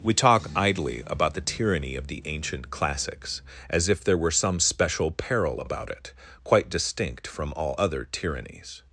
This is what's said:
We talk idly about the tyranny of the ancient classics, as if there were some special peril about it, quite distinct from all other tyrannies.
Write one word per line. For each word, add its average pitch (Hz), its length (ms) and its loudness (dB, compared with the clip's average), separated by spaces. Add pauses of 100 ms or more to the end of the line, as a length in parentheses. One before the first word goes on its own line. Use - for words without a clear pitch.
We 110 120 4
talk 117 400 6
idly 85 500 2
about 76 300 0
the 87 100 -6
tyranny 76 540 0
of 69 100 -8
the 73 160 -8
ancient 76 480 -8
classics, - 680 -4 (280)
as 85 200 2
if 101 120 4
there 95 160 4
were 82 140 2
some 90 300 2
special 82 500 2
peril 87 500 -2
about - 300 -6
it, - 240 -12 (320)
quite 107 240 4
distinct 82 580 -4
from 73 300 -4
all 76 200 -2
other 76 260 0
tyrannies. - 800 -8 (120)